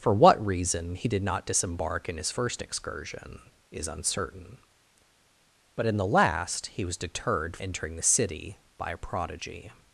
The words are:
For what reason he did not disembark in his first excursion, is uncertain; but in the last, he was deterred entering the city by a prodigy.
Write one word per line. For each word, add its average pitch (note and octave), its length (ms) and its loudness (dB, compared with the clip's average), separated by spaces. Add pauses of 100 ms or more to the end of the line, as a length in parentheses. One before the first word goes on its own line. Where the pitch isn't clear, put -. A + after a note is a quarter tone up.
For G#2+ 140 6
what C3+ 280 10
reason F2+ 520 0
he F2+ 120 -4
did G#2 140 2
not F#2+ 240 0
disembark E2+ 640 0
in E2+ 80 -6
his D#2 140 -4
first - 320 -2
excursion, - 800 -10 (280)
is E2 200 -6
uncertain; F2+ 680 -4 (1160)
but A2+ 120 0
in G#2+ 100 2
the F#2+ 100 2
last, G2+ 600 2
he - 180 -6
was F2 120 -4
deterred E2+ 640 -4
entering E2+ 340 -6
the E2 60 -8
city D#2+ 560 0 (180)
by E2+ 160 -6
a E2+ 60 -6
prodigy. E2+ 720 -6 (220)